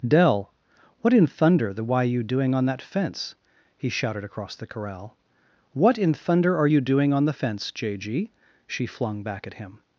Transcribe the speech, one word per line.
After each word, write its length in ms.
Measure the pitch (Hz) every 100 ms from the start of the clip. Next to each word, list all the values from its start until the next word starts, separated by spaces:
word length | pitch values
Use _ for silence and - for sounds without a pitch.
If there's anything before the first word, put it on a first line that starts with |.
| 120
"Dell! 440 | 151 170 104 98 _ _ _ _ _
What 120 | 233
in 140 | 240 156
thunder 460 | - 160 175 110
the 100 | 98
why 180 | 113 127
YOU 220 | 123 123
doing 320 | 110 131 131
on 100 | 131
that 160 | 131 127
fence?" 540 | - 196 175 - - - _ _ _ _
he 140 | 127
shouted 340 | - 117 104
across 320 | 101 - 98 -
the 100 | 107
corral. 520 | 113 104 92 107 _ _ _ _ _ _
"What 240 | 135 202 247
in 160 | 180
thunder 420 | 147 - 175 175 170
are 120 |
you 160 | 147 151
doing 340 | 127 135 143
on 100 | 139
the 80 | 147
fence, 400 | 143 123 104 -
J. 240 | - 113
G?" 360 | 101 104 123 220 _ _ _ _
she 200 | - 120
flung 360 | - 117 104
back 240 | 104 101 -
at 60 |
him. 260 | - 98 107 _